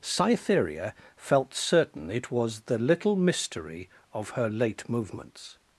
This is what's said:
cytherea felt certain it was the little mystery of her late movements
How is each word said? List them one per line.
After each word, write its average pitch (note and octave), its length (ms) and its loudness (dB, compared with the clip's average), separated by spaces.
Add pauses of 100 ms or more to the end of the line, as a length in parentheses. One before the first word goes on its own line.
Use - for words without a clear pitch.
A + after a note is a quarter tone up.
cytherea A#2 920 0 (220)
felt C3+ 380 2
certain - 580 0
it A#2+ 200 -4
was A#2 300 -2
the A#2+ 160 -2
little F3 380 2
mystery F#2 760 -2 (220)
of G#2 200 -8
her A#2 180 -2
late A2 420 -2
movements - 720 -8 (180)